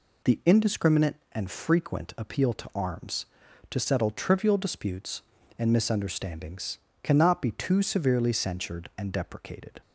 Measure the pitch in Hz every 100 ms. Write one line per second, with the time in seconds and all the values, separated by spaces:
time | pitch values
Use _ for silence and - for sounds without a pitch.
0 | _ _ - 117 - 214 214 - 160 156
1 | 151 - _ - 95 - - 170 - 90
2 | 85 - - - 131 113 - 101 92 85
3 | 104 - - _ - - - 127 - 131
4 | 110 - - 190 214 202 185 - 101 92
5 | - - _ _ _ - 117 117 - 107
6 | 101 - 95 82 80 92 - - _ _
7 | - 147 170 180 117 - - 196 196 185
8 | 139 123 120 110 - 92 - 87 - -
9 | 101 92 - - - - - - _